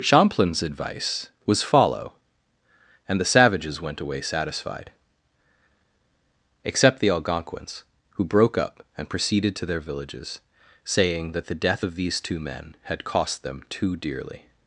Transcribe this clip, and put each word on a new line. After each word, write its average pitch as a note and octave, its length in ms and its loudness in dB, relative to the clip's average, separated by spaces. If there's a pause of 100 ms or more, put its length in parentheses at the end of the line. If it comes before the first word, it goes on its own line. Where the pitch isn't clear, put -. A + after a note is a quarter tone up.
Champlain's B2+ 600 4
advice - 640 -6 (160)
was - 180 4
follow, C2+ 500 4 (920)
and F#2+ 120 0
the F2+ 60 0
savages E2 560 4
went D2+ 180 -6
away C#2 220 -6
satisfied, - 720 -6 (1700)
except - 360 2
the G#2 100 2
Algonquins, E2 760 -6 (300)
who G2+ 100 -2
broke G#2+ 340 4
up - 260 -6 (140)
and D2 100 -8
proceeded G2+ 480 0
to F2+ 100 -6
their E2+ 140 -4
villages, C#2+ 600 -10 (440)
saying E2 480 0
that E2+ 140 -4
the F2+ 80 -6
death F#2 300 0
of E2+ 140 -4
these F2 240 -2
two E2+ 200 -6
men D2+ 340 -10 (100)
had - 200 -6
cost - 380 -2
them C#2 280 -8
too F2+ 260 -2
dearly. C#2+ 520 -8 (180)